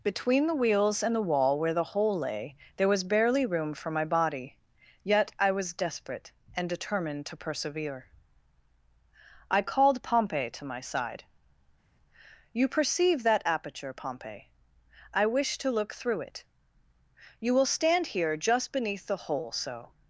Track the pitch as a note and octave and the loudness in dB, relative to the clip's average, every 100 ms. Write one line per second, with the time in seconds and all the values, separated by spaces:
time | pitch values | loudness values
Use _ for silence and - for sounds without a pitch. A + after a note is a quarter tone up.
0 | B3+ - B3 C4 D#4 D#4 A#3+ G3+ G#3 G#3 | -2 -2 2 2 2 2 2 4 4 2
1 | A3+ A3+ F#3+ C#3+ C3 C#3+ D#3+ E3 D#3+ G3+ | 0 0 2 2 4 2 0 0 0 0
2 | G#3+ F#3+ C3 G#2+ G#2+ - - - G3 G3+ | 0 0 -4 -4 -8 -14 -20 0 2 2
3 | F#3 G#3+ A3+ C4+ B3 F3 D#3 D3+ E3 D#3 | 2 2 4 2 0 0 -2 -4 -4 -2
4 | D#3 E3 D#3+ C#3+ B2 _ _ _ - _ | 0 2 2 -2 -10 _ _ _ -20 _
5 | F#3+ G#3 G3+ - G3 G3 F3+ - E3+ - | 2 2 2 2 2 2 -4 -4 -4 -4
6 | - B2 - _ - - F3 F3 - G3+ | -10 -10 -12 _ -10 -6 -4 -4 -4 -2
7 | D#3+ D3 C#3+ D#3+ - D3 D3+ D3+ D3+ C3 | -2 -6 -10 -8 -8 -6 -6 -6 -6 -8
8 | - - _ _ _ _ _ _ _ _ | -14 -20 _ _ _ _ _ _ _ _
9 | _ _ - - - G3+ - - C#4 B3+ | _ _ -20 -20 0 0 2 4 4 4
10 | - A#3 G#3+ D3+ A#2 - C#3 B2 - C3+ | 2 2 2 -2 -4 -6 -8 -8 -6 -4
11 | A#2 A2+ - _ _ _ _ _ _ _ | -4 -8 -18 _ _ _ _ _ _ _
12 | _ _ - - _ A3+ C4 - D4 - | _ _ -20 -20 _ 0 2 2 0 2
13 | F4+ D#4 A3+ G#3+ E3 D#3+ D3 - C3+ C3 | 2 4 2 2 2 -2 -4 -10 -12 -8
14 | C#3 B2 A2+ G#2 - _ _ _ _ - | -10 -8 -12 -14 -18 _ _ _ _ -20
15 | - G3 G#3+ B3+ C#4 - C4+ A3+ G#3 - | -6 0 2 2 -2 -2 -2 0 -2 -6
16 | B3 G3+ C3+ - - _ _ _ _ _ | -4 -4 -6 -14 -20 _ _ _ _ _
17 | _ _ - _ A3+ B3+ C4 - D#4+ F4 | _ _ -20 _ 2 4 2 2 4 4
18 | E4+ F#3+ D#3+ D#3 G#3+ B3+ - C4+ A3 G3+ | 0 0 0 0 2 0 0 -4 -4 -6
19 | - G3 - C#3+ A#2+ - C#3+ A#2+ B2 _ | -6 -6 -2 -4 -4 -8 -8 -10 -14 _